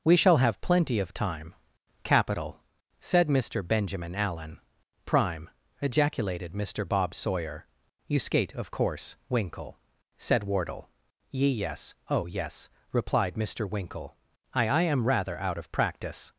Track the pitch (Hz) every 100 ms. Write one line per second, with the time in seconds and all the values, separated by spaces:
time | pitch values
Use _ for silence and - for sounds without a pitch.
0 | 160 175 196 151 127 - - 180 160 113
1 | 95 - 101 80 82 - _ _ _ _
2 | - 135 107 98 78 - _ _ _ _
3 | - 175 160 139 - 110 87 110 101 95
4 | 87 92 101 82 80 78 _ _ _ _
5 | - 143 98 82 82 _ _ _ 143 147
6 | 143 - 101 87 87 98 104 - 92 101
7 | 90 - 110 92 80 76 - _ _ _
8 | _ 147 - 139 98 - 107 - 107 78
9 | - - _ 123 92 - 80 - _ _
10 | _ _ - 123 101 98 85 101 - _
11 | _ _ _ 131 139 120 92 - - -
12 | - 135 87 92 78 - - _ _ 123
13 | - 127 95 95 107 - 101 104 90 82
14 | 69 _ _ _ _ 127 110 143 175 139
15 | 117 110 95 85 95 85 - - 101 -
16 | 82 - -